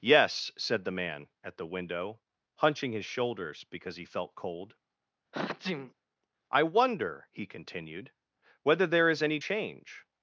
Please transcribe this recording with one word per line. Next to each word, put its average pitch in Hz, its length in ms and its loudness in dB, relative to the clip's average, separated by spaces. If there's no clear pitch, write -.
"Yes," 127 540 6
said 107 260 -2
the 92 140 -2
man 78 320 -6
at 95 140 -12
the 90 80 -8
window, 90 560 -6
hunching 143 360 2
his 107 140 -6
shoulders 95 600 -4
because 87 320 -10
he 87 140 -14
felt 90 220 -6
cold. 92 420 -10
"I 139 140 6
wonder," 160 680 2
he 104 160 -10
continued, 85 640 -12
"whether 170 240 6
there 165 200 4
is 151 140 2
any 151 180 0
change." 151 680 -8